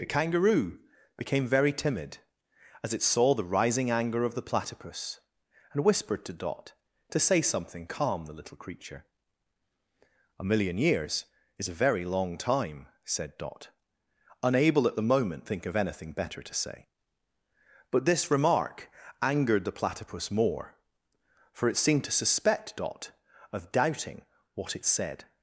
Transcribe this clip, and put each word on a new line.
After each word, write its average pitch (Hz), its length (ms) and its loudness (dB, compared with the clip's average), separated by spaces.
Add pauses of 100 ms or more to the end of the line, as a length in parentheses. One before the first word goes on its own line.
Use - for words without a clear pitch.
The - 140 -8
Kangaroo 165 640 2 (360)
became 135 300 0
very 135 260 4
timid, 113 460 -4 (680)
as 113 80 -4
it 113 120 -2
saw 127 320 4
the 107 100 -2
rising 117 460 2
anger 117 320 0
of 117 100 -2
the 120 80 -6
Platypus, - 800 -6 (540)
and 143 120 -2
whispered - 400 2
to 95 80 -6
Dot - 400 -6 (380)
to 160 80 0
say 180 200 4
something 87 460 -2
calm 98 400 -2
the 76 120 -12
little - 180 -16
creature. - 520 -12 (1300)
"A 92 60 -10
million 95 340 2
years 110 480 0 (320)
is 101 100 -6
a 87 140 -4
very 110 240 2
long 90 320 -2
time," 87 520 -4 (140)
said - 340 -6
Dot; - 320 -12 (760)
unable 131 420 4
at - 80 2
the 110 160 0
moment 104 380 0
think 101 240 -6
of 87 80 -6
anything 82 380 -2
better 82 280 -6
to - 120 -14
say. - 340 -8 (1040)
But 127 140 4
this 170 260 2
remark 143 580 2 (320)
angered 123 440 2
the 98 120 -4
Platypus - 540 -4
more, 101 480 0 (720)
for 120 160 0
it 104 80 0
seemed 151 280 2
to - 140 0
suspect - 560 2
Dot - 360 -6 (420)
of 90 180 -8
doubting - 540 0 (300)
what 95 200 -6
it - 80 -10
said. - 420 -2 (180)